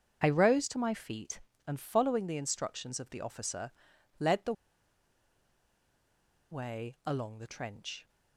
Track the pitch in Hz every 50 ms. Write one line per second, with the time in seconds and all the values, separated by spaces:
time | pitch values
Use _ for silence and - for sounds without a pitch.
0 | _ _ _ _ - 151 147 156 190 220 262 285 277 - - 254 240 226 220 -
1 | - - 110 110 104 - - - - _ _ _ _ - 143 139 - - - 220
2 | 262 269 247 226 196 175 160 147 139 139 - - 127 - - - - 127 127 -
3 | 127 - - 113 - 113 - - 123 - - 92 107 120 _ _ - - _ _
4 | _ _ _ _ 151 156 180 208 _ 247 226 _ _ _ _ _ _ _ _ _
5 | _ _ _ _ _ _ _ _ _ _ _ _ _ _ _ _ _ _ _ _
6 | _ _ _ _ _ _ _ _ _ _ 165 139 123 120 117 113 117 117 120 _
7 | _ 156 143 135 117 107 110 110 113 - - - 135 110 101 107 - - - -
8 | - _ _ _ _ _ _